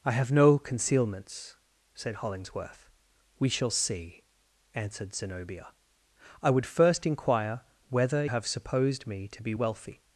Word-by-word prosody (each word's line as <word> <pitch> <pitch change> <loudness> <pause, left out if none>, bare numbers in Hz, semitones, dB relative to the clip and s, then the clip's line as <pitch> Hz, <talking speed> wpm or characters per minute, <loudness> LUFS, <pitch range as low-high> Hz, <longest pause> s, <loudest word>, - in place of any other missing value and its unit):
"I 130 - +1
have 130 +2 0
no 145 0 +9
concealments," 120 -6 -2 0.4
said - - -7
Hollingsworth. 95 -4 -9 0.5
"We 135 - +2
shall 125 0 0
see," 85 -4 -1 0.5
answered 105 -2 -7
Zenobia. 90 -3 -9 0.7
"I - - +3
would 130 -2 +3
first 170 +4 +4
inquire 115 -7 0 0.3
whether 130 +3 +1
have 120 -4 -3
supposed 135 +1 -1
me 100 -2 -9
to 110 - -16
be 110 -1 -4
wealthy?" 110 -1 -5
120 Hz, 130 wpm, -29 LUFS, 100-135 Hz, 0.7 s, no